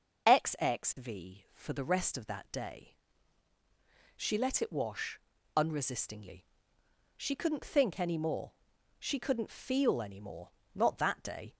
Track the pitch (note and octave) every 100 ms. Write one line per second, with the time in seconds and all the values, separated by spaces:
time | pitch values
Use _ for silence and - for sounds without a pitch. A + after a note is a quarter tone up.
0 | _ _ - B3+ - - D3 A#2+ - -
1 | B2 G2+ F2 G2+ _ - - B2+ C3+ F3+
2 | - - G#2+ G2+ - C3 G#2+ A1+ - _
3 | _ _ _ _ _ _ _ _ _ _
4 | - - - G#3+ B3+ - - D3+ A2+ G#2+
5 | - - _ _ _ - D#3 D3+ B2+ B2
6 | - G#2 F#2+ F2+ _ _ _ _ _ _
7 | _ - - C#4 E4 D4+ - D4 A#3+ -
8 | F3 D#3+ D#3+ A#2+ - _ _ _ _ _
9 | - C4+ - A#3 G3+ - - C4 C4+ C3+
10 | G2+ G2 G#2 E2+ F2+ _ _ F#3 A3 -
11 | D#3+ - - E2+ G2